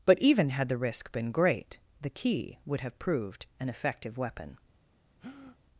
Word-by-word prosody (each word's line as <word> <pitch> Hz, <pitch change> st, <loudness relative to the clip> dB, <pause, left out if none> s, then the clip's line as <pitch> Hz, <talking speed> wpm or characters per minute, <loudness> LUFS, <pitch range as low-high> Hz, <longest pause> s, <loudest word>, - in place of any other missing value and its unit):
But 185 Hz, -1 st, +9 dB
even 270 Hz, -, +7 dB
had 135 Hz, -1 st, -1 dB
the 130 Hz, -, 0 dB
risk 120 Hz, -1 st, 0 dB
been 115 Hz, -2 st, -3 dB
great, 170 Hz, +6 st, +2 dB, 0.2 s
the 145 Hz, -, -4 dB
key 235 Hz, -, -2 dB
would 140 Hz, -2 st, -3 dB
have 125 Hz, -2 st, -8 dB
proved 125 Hz, -, -3 dB
an 130 Hz, 0 st, -3 dB
effective 120 Hz, -2 st, -4 dB
weapon. 115 Hz, -, -7 dB
130 Hz, 155 wpm, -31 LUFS, 120-165 Hz, 0.2 s, But